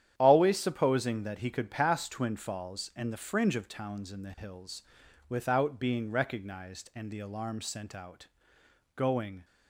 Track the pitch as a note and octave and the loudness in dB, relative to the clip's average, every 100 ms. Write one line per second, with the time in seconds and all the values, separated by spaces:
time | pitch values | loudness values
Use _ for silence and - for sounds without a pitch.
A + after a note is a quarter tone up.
0 | _ _ C3 D#3 F#3 G3 F#3+ - C#3 C3 | _ _ 10 10 8 4 -2 2 2 4
1 | A#2+ A2+ G#2 G2+ A#2+ B2+ A2 - D#3 E3 | 0 -2 -4 -4 -4 -4 -6 0 2 2
2 | - - A#2+ G#2 - F#2+ F2+ G2 - - | -2 -2 -2 -2 -6 -6 -6 -10 -10 -6
3 | A#2+ A2 - G#3 A3+ B2 G2+ - G#2 G#2 | -6 -6 -4 2 2 2 -6 -10 -8 -8
4 | F#2 G2+ G2 F#2+ G#2+ F#2 F#2 - _ - | -8 -10 -12 -12 -12 -12 -14 -16 _ -20
5 | - - _ B2 C3 B2+ D3 B2+ B2+ A#2+ | -20 -20 _ -4 2 4 2 0 0 0
6 | A2 A#2 B2+ A#2 G2 F#2+ F#2 F#2+ - A#2+ | 0 0 0 -4 -8 -12 -12 -14 -14 -10
7 | A2 G#2+ G2+ G#2 A2+ A2 - A2 G#2 G2 | -8 -8 -8 -6 -4 -4 -6 -8 -10 -12
8 | F2+ - - _ _ _ _ _ _ - | -14 -18 -20 _ _ _ _ _ _ 0
9 | C3 B2+ G#2 F#2+ - _ | 2 2 -2 -10 -18 _